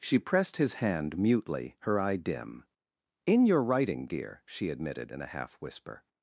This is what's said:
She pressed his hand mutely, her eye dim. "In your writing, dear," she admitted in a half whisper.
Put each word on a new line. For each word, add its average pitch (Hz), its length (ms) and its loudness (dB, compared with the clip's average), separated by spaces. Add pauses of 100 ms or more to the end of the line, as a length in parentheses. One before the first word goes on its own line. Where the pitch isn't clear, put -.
She - 180 2
pressed - 380 0
his 139 180 0
hand 80 420 0
mutely, 90 640 0
her 104 180 0
eye 98 180 0
dim. 62 480 -6 (600)
"In 240 200 6
your 175 180 6
writing, 117 440 0
dear," 53 380 -6
she - 240 -6
admitted 65 420 -6
in 65 120 -12
a 69 60 -8
half 67 280 -10
whisper. - 500 -14 (180)